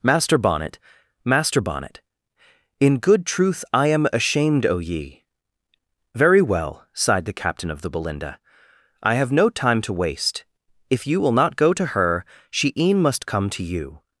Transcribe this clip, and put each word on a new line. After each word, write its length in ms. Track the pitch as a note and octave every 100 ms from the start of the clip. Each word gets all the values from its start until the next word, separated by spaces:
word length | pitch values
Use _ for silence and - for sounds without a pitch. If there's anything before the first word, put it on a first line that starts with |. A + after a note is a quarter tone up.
Master 360 | A#2+ D#3+ - D3
Bonnet, 400 | G2+ D#2 D#2 - _ _ _ _
Master 380 | B2 C3+ D#3 C3+
Bonnet, 400 | F#2 C#2+ C#2 - _ _ _ _ _ _ _ _
in 180 | C#3 C3+
good 260 | F3+ G#3
truth 400 | F3 - F#3+ - -
I 160 | B2 D3
am 200 | D#3 D3+
ashamed 540 | A#2 - D3 D3+ D3
o' 140 | A2+ F2+
ye." 460 | E2 E2 C#2 - _ _ _ _ _ _ _ _ _
"Very 260 | A#2 D#3+ F#3+
well," 460 | D3 F2+ D#2 - _
sighed 340 | - - F#2+
the 80 | E2
captain 360 | - F2 - E2+
of 140 | D2+
the 60 | F2
Belinda, 500 | E2 D#2+ D2 D2 - _ _ _ _ _ _
"I 100 | -
have 180 | A#2+ C3
no 200 | C#3+ A3
time 280 | - B2+ A#2
to 100 | G#2+
waste; 500 | F2+ E2+ C#2 - - _ _ _ _ _
if 160 | B2+
you 160 | C#3 F3
will 100 | D3+
not 240 | A#2 D#3
go 160 | C3+ D#3
to 120 | F#3 F3
her, 380 | G#2 F2 F2 - - _
she 240 | - C#3+
e'en 260 | - E3+ G3+
must 260 | D#3 - -
come 220 | G#2 G2+
to 120 | -
you. 380 | F2 F2 C#2 D#2 _ _